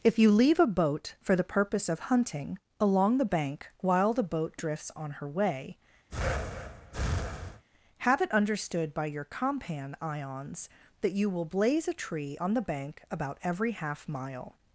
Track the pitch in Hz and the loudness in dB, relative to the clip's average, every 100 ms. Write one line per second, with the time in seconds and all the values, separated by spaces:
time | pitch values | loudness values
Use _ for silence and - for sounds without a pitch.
0 | 226 202 220 208 262 330 302 180 156 151 | 6 8 8 10 8 8 6 6 2 0
1 | - - - 180 175 202 202 202 - - | -6 -8 0 2 2 0 0 -2 -2 -4
2 | - 247 240 143 139 185 _ _ 208 196 | 0 2 2 -4 -8 -10 _ _ 2 4
3 | 196 262 233 165 139 147 - _ 185 180 | 4 4 2 0 -2 -6 -14 _ 0 2
4 | 208 240 190 165 160 - 165 151 - - | 2 0 -2 -2 -4 -4 -6 -6 -8 -10
5 | 151 143 143 151 208 135 143 - _ _ | -10 -10 -8 -2 -2 -2 -12 -16 _ _
6 | _ - - 262 - - - - - - | _ -4 -4 -4 -6 -10 -14 -16 -14 -4
7 | - - - - - - _ _ _ _ | -2 -2 -4 -8 -12 -16 _ _ _ _
8 | 247 269 370 214 208 208 - 175 156 160 | 0 2 2 2 2 -2 -4 -4 -2 -4
9 | 151 147 143 - 262 285 - 151 139 143 | -4 -6 -10 -4 -4 -4 -6 -8 -8 -10
10 | 160 151 135 135 143 170 - - - _ | -8 -8 -8 -10 -10 -12 -16 -20 -20 _
11 | 196 196 208 180 160 190 220 302 339 330 | -2 0 0 -2 -2 2 2 2 -2 -6
12 | - 160 143 143 180 233 202 143 139 - | -6 -6 -6 -4 -2 -2 -2 -4 -6 -12
13 | - 160 139 - 180 175 233 208 151 147 | -12 -6 -6 -4 -4 -2 -2 -2 -6 -6
14 | - 143 135 127 131 - _ | -8 -8 -8 -10 -12 -16 _